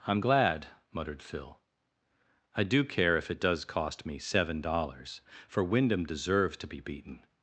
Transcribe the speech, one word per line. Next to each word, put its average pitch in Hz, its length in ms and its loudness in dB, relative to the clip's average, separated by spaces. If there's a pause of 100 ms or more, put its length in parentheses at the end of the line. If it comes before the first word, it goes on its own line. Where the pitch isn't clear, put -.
"I'm 104 140 2
glad," 104 480 4 (260)
muttered 76 280 -6
Phil. 69 400 -12 (920)
"I 110 80 2
do 127 220 4
care 87 320 4
if 76 120 -2
it 82 120 -4
does 87 240 2
cost - 400 -4
me 73 140 -8
seven 80 420 0
dollars, 80 600 -4 (260)
for - 160 0
Wyndham 104 420 2
deserves 87 540 0
to - 80 -10
be 71 140 -12
beaten." - 440 -12 (180)